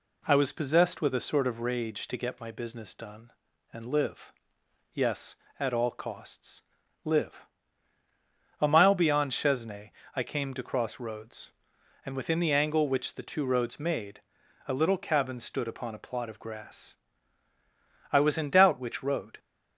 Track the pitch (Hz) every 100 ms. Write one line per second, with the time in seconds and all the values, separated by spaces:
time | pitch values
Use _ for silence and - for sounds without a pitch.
0 | _ _ - 143 139 - 139 160 175 -
1 | 147 123 - 147 127 113 120 123 113 101
2 | - 117 120 - 117 110 117 113 107 -
3 | 107 107 120 _ _ _ _ 117 117 147
4 | 123 - - _ _ _ _ _ _ -
5 | 123 104 - - _ _ 135 117 120 -
6 | 117 101 113 - - - _ _ _ _
7 | 156 156 98 - - _ _ _ _ _
8 | _ _ _ _ _ _ 147 156 190 185
9 | 165 147 143 - 147 131 113 104 104 -
10 | - - 120 147 139 127 117 131 113 -
11 | 117 107 113 - - _ _ _ _ _
12 | - 135 - 165 170 143 151 156 147 131
13 | - - 127 - 131 127 120 - 160 139
14 | 101 - _ _ _ _ - 131 165 190
15 | - 151 127 127 - 135 113 - 120 107
16 | - 123 113 104 113 110 107 - - -
17 | _ _ _ _ _ _ _ _ _ _
18 | - 143 147 151 147 185 190 - 120 -
19 | 135 131 104 - _ _ _